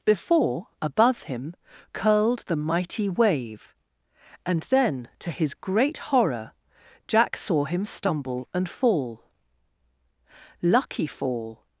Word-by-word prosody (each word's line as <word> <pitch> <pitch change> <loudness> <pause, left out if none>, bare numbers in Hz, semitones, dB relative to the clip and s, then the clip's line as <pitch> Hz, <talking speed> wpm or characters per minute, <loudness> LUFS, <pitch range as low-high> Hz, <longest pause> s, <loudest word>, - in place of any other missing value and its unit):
Before, 215 - +2
above 225 - +3
him, 135 +5 -7 0.4
curled 215 +3 +2
the 170 - -1
mighty 170 +7 -1
wave; 160 - 0 0.7
and 170 -3 0
then, 225 - +1
to - - -7
his 155 -3 -1
great 245 +14 -1
horror, 165 - +2 0.5
Jack - - +3
saw 145 -1 0
him 175 +7 -2
stumble 135 - -2
and 180 0 -1
fall. 160 - 0 1.4
Lucky 220 +2 +2
fall! 115 -6 -6
175 Hz, 105 wpm, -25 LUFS, 135-215 Hz, 1.4 s, above